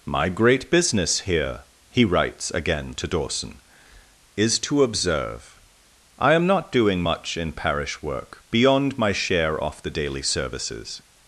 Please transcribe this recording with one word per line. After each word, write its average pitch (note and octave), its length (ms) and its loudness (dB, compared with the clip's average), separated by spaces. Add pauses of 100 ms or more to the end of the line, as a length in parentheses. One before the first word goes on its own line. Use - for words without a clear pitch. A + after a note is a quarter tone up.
"My D2 240 0
great A#2+ 440 2
business B2 500 2
here," C#2+ 440 -2 (240)
he B2 160 4
writes D#2+ 460 0
again D2 440 -4
to E2+ 120 -6
Dawson, C#2 540 -6 (720)
"is A2 240 2
to C#3+ 240 2
observe. D#2 760 -2 (600)
I C#3+ 160 4
am E3+ 100 2
not F#3 260 0
doing G2+ 320 4
much E2+ 380 -2
in E2 140 -4
parish D2 500 -4
work C#2 480 -8
beyond C3+ 480 4
my G#2+ 140 2
share D#2+ 500 0
off D2 220 -8
the D#2 80 -6
daily C#2 320 -4
services. A#1+ 800 -6 (260)